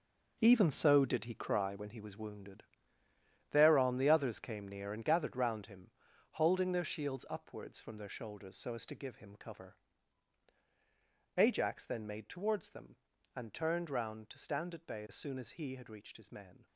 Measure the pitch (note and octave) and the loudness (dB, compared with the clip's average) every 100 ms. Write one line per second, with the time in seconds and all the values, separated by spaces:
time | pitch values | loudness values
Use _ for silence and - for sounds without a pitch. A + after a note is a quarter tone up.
0 | _ _ _ _ A3+ A#3+ F3 - D3+ C#3+ | _ _ _ _ 6 8 6 6 8 6
1 | C3 A#2+ B2 A2 - A2+ G2 G2+ G#2 A2+ | 6 0 -4 -8 0 0 0 -4 -8 -8
2 | G#2 G2 G#2+ G#2 F#2+ G#2 _ _ _ _ | -10 -8 -8 -8 -12 -16 _ _ _ _
3 | _ _ _ _ _ D3 D#3 D3 C3 B2+ | _ _ _ _ _ 6 8 8 4 4
4 | C#3 D#3 C3+ - - G#2+ G2+ G2 G2+ G#2+ | 4 4 4 -2 -6 -6 -6 -6 -6 -4
5 | A2+ E3+ D3 A#2+ A#2+ A2 G2+ F#2+ F2+ _ | 0 0 0 0 0 0 -8 -14 -16 _
6 | _ _ _ - D#3+ F3+ F#3 F3+ D#3+ - | _ _ _ 2 2 4 2 0 -2 -4
7 | C#3+ C3 - D#3+ - A2 G#2+ - - G#2+ | -4 -4 -6 -8 -8 -10 -10 -10 -10 -10
8 | G2+ - A2+ G#2 G2 - B2+ A#2 - B2+ | -8 -8 -8 -8 -10 -8 -6 -6 -8 -8
9 | C3+ - G#2 G2+ A#2+ G#2+ F#2 _ _ _ | -8 -10 -16 -12 -12 -12 -14 _ _ _
10 | _ _ _ _ _ _ _ _ _ _ | _ _ _ _ _ _ _ _ _ _
11 | _ _ _ - A#3 F3+ G#2 - - A#2 | _ _ _ 4 4 4 0 -2 -6 -6
12 | G#2+ G#2+ G#2+ - G#3 G#3 - A2+ A2 - | -4 -8 -8 -4 -2 -2 -6 -14 -16 -20
13 | _ _ _ - A2+ - D#3+ F3 E3 C3 | _ _ _ -10 -8 -4 -2 -2 -2 -2
14 | A2 A2 A2 - - C#3+ F3 E3 - A2 | -2 -6 -12 -14 -4 -4 -4 -8 -8 -8
15 | G#2+ - D3 C3 B2 - C#3+ C3 A#2+ G#2+ | -8 -8 -6 -6 -8 -8 -6 -6 -10 -14
16 | - - G#2 A2+ F#2 F2+ _ | -14 -18 -14 -14 -14 -20 _